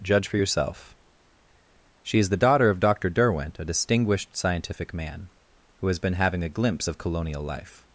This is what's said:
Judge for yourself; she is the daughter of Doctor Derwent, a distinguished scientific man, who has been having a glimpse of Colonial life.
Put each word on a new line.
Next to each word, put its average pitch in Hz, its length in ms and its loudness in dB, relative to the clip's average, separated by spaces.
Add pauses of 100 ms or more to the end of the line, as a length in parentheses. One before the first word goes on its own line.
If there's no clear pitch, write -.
Judge 98 260 2
for - 120 -2
yourself; 95 600 -2 (1080)
she - 160 2
is 98 100 4
the 92 140 2
daughter 127 260 6
of 95 100 2
Doctor 104 300 2
Derwent, 85 500 0
a 85 60 -8
distinguished 104 720 0
scientific - 560 -4
man, 82 360 -10 (480)
who 95 100 -4
has 90 120 0
been 92 140 -2
having 90 300 0
a 82 80 -4
glimpse 107 360 -2
of 80 120 -4
Colonial 82 440 -4
life. - 420 -10 (100)